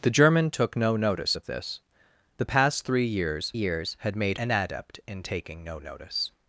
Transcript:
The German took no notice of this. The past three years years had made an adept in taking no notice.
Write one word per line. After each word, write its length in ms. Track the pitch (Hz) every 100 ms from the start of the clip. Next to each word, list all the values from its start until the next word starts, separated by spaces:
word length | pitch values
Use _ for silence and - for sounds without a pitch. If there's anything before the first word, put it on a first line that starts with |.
The 80 | 127
German 400 | 120 151 165 160
took 260 | - 117
no 200 | 120 113
notice 420 | 110 107 90 -
of 100 | -
this. 360 | - 64 - - _ _ _ _ _ -
The 80 |
past 400 | 123 135 139 -
three 200 | - 127
years 480 | 120 101 82 78 -
years 440 | 117 98 82 82 -
had 160 | 110 104
made 240 | 101 95
an 140 | 120
adept 480 | 107 90 67 - - -
in 160 | 95
taking 400 | - 92 - 82
no 160 | 82 80
notice. 540 | 73 69 - - - _